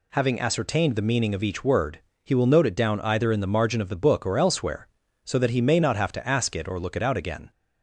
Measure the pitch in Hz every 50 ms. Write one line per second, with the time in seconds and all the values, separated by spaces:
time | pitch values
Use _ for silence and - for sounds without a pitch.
0 | _ _ - 143 131 135 123 - - 117 - - 113 - - 156 170 151 113 107
1 | 104 110 120 120 117 104 101 95 107 104 92 - - 131 135 101 78 73 78 -
2 | _ _ _ _ _ - 139 123 123 123 139 165 165 113 87 - 117 110 107 101
3 | - 110 110 110 113 113 110 104 101 95 101 110 117 113 123 113 104 92 107 87
4 | - 151 117 - - 98 92 123 170 190 - - - 82 - - - _ _ _
5 | _ _ _ _ _ - - 127 127 117 120 127 120 131 160 175 165 143 113 101
6 | 101 90 - 113 - 120 135 131 - - - 82 78 92 92 90 85 90 - -
7 | 107 131 135 98 78 87 78 - - - _ _ _ _ _ _